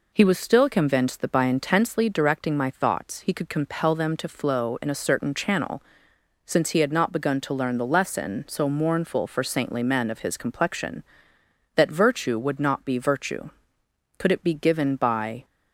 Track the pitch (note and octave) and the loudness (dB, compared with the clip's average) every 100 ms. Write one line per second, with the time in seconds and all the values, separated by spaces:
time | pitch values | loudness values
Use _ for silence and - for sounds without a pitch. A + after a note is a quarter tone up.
0 | _ - G3 F#3 - A#3 C#4 - D3 C3+ | _ 4 4 4 4 4 6 2 2 2
1 | B2+ - - C3 B2+ C3 - F#3 A3+ - | 0 -2 -2 0 2 0 2 2 2 0
2 | A3+ G3 D3 D#3 E3 D3 C3 - B2+ F#2 | 0 2 0 0 -2 -2 -2 0 0 0
3 | - - - - E3+ D#3 C#3+ - D#3+ D#3+ | -6 -6 -4 -4 -4 -4 -6 0 0 2
4 | D#3+ D#3+ E3 - D3 C3 A#2 A#2+ C#3+ C#3 | -2 -4 -8 -4 -2 0 -2 -4 -6 -4
5 | - C3+ C#3+ C#3 - F#3+ - - _ _ | 0 0 0 -4 -2 -2 -2 -8 _ _
6 | _ _ _ _ - F3 D#3 E3 C#3+ D#3+ | _ _ _ _ -2 -2 0 0 2 2
7 | E3 E3+ D3 C3+ - C3+ B2+ A#2+ B2 E3+ | 0 0 -2 -2 -2 -4 -2 -2 2 2
8 | F#3+ - E2 G2+ - - C#3+ C#3+ D#3 E3 | 0 -4 -6 -8 -8 -4 -2 0 0 0
9 | E3 B2 F2 - C3 C3+ B2 A#2+ A#2+ C3+ | -2 -2 -2 -4 -2 -2 -2 -2 0 0
10 | A2+ A2+ F#2 - A#2+ - E3+ - - - | 0 -4 -6 -4 -8 -2 -2 -2 -8 -10
11 | - - _ _ _ _ _ - D3 D#3+ | -16 -20 _ _ _ _ _ 2 2 4
12 | A3+ B3 - A2+ C3+ C#3 C#3+ C3+ - B2 | 2 2 -4 -2 -2 0 0 0 -2 0
13 | C#3+ C#3 - - - _ _ _ _ _ | 0 0 -4 -8 -10 _ _ _ _ _
14 | _ _ F3+ E3+ F3 D3+ D#3+ D#3+ C#3 C3+ | _ _ 0 2 0 2 2 2 0 2
15 | B2 A2 A2 A#2 _ _ _ | 0 0 -4 -8 _ _ _